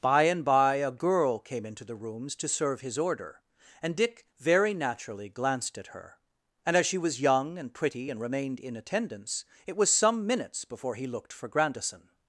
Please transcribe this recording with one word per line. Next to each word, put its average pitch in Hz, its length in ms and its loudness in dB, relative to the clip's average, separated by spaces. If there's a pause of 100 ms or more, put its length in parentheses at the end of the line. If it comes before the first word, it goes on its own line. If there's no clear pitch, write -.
By 139 220 6
and 170 200 2
by 135 320 6
a 139 160 0
girl 143 480 2
came 117 260 -8
into 110 200 -10
the 117 100 -10
rooms 113 420 -8
to 160 100 -4
serve 139 340 -2
his 127 160 -6
order, 135 440 -4 (400)
and 165 140 -2
Dick 233 320 -2 (100)
very 185 360 4
naturally 113 560 -6
glanced 127 480 -2
at 98 100 -12
her; 87 300 -16 (480)
and 170 100 2
as 175 100 4
she 190 120 -2
was 160 240 -2
young 139 360 4
and 135 160 -10
pretty 135 380 -4
and 113 100 -8
remained 131 400 -4
in 127 160 -10
attendance, 113 680 -6 (200)
it 160 100 -8
was 202 160 4
some 220 340 4
minutes 208 400 -4
before 117 300 -6
he 131 120 -6
looked 117 240 -8
for - 160 -10
Grandison. 120 600 -2 (180)